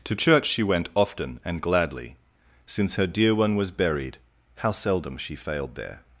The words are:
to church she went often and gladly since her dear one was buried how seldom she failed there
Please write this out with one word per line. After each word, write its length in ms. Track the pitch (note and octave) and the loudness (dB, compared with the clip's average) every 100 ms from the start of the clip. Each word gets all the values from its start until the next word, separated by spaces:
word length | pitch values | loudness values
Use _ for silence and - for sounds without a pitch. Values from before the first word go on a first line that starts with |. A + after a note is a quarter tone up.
to 100 | - | -4
church 320 | - - D3+ - | 0 4 4 4
she 160 | - | 0
went 260 | G2+ F2 E2+ | 2 0 2
often 440 | G2+ G2+ - C#2 B1 | 2 2 0 -8 -8
and 160 | - E2+ | -6 -4
gladly 560 | E2+ F2+ E2 B1+ A#1+ - _ _ _ _ | 2 2 2 -4 -14 -18 _ _ _ _
since 300 | - - G2 | -6 -2 -2
her 120 | - F#2+ | 0 0
dear 280 | F#2 A2 | 4 4
one 200 | A2 G#2+ | 4 2
was 160 | G#2 G2 | 2 -2
buried 460 | F2 F2+ D2 C2 - _ _ _ | 0 0 0 -6 -12 _ _ _
how 160 | - A2+ | -4 -2
seldom 460 | G#2 G#2 F#2 D2 C2 | 0 0 0 -2 -10
she 180 | - | -10
failed 400 | D2 - D2 C2+ | -10 -6 -6 -6
there 280 | B1+ G1+ - _ _ | -8 -12 -14 _ _